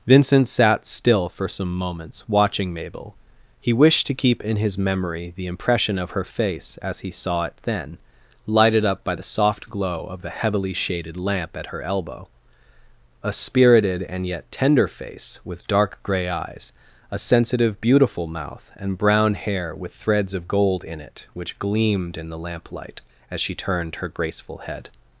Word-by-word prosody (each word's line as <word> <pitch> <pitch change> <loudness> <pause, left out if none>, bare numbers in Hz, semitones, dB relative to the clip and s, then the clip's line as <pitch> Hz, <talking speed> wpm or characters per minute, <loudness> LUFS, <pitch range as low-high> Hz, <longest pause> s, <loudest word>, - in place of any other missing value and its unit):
Vincent 135 0 +8
sat 110 -2 +5
still 105 -8 +2
for 95 +1 -5
some 90 -2 -1
moments 90 -3 -6
watching 105 -3 +2
Mabel. 80 - -11 0.4
He 120 - +1
wished 155 +7 +6
to 140 - -2
keep 125 -3 +2
in 110 0 -1
his 105 -2 -1
memory 90 -3 -2
the 95 -1 -7
impression 100 +2 +1
of 90 - -5
her - - -2
face - - -4
as - - -5
he 95 - -7
saw 85 -1 -1
it 85 - -5
then, - - -5 0.5
lighted 110 0 +5
up 95 -3 0
by - - -2
the - - -10
soft 105 0 +1
glow 95 -6 -4
of 90 0 -11
the - - -8
heavily 100 -4 -2
shaded 85 -2 -3
lamp 95 -3 -3
at - - -8
her - - -8
elbow; 95 -3 -5 0.9
a - - -3
spirited 115 -8 +5
and 90 0 -6
yet 90 -2 -7
tender 135 +1 +4
face, - - -10
with 90 -1 -11
dark 100 -1 +1
grey 95 -2 -1
eyes, 90 - -7 0.4
a - - -3
sensitive, 120 -3 +3
beautiful 125 -7 +4
mouth, 80 -2 -10
and 95 -1 -4
brown 105 +2 +4
hair 95 -6 -4
with - - -9
threads 105 -3 -1
of 90 -2 -6
gold 100 -2 +1
in 80 -1 -9
it 75 - -15
which 90 0 -8
gleamed 100 -4 0
in 80 0 -9
the 80 - -9
lamplight 85 0 -10 0.3
as - - -4
she - - -1
turned 85 -4 -3
her - - -6
graceful - - -6
head. - - -10
95 Hz, 175 wpm, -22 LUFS, 90-110 Hz, 0.9 s, Vincent